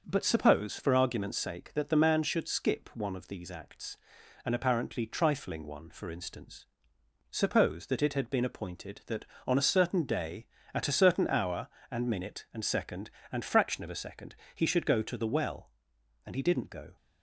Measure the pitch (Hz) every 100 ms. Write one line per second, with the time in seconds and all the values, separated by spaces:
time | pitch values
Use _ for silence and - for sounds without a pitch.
0 | - 185 - 214 240 87 104 - 143 131
1 | 131 117 101 - 101 87 - - 147 151
2 | 156 156 151 170 - - 233 - - -
3 | 104 92 - 95 87 87 78 - - -
4 | _ - - - - 120 131 120 131 -
5 | 113 - 160 143 - 80 76 73 80 -
6 | 95 82 - - 69 - - _ _ _
7 | _ _ _ - 190 226 117 82 - 123
8 | 147 143 117 127 123 - 95 87 98 -
9 | - 110 - - - 131 - 190 175 190
10 | 135 101 80 92 - _ - 123 - -
11 | 185 170 180 127 95 90 127 - - 120
12 | 123 98 92 - - 113 - 98 - 92
13 | 104 - - 123 - 220 - - 85 87
14 | - - - - - - 160 175 - 117
15 | 110 113 110 143 120 71 - _ _ _
16 | _ _ - 104 151 151 - 80 76 -
17 | _ _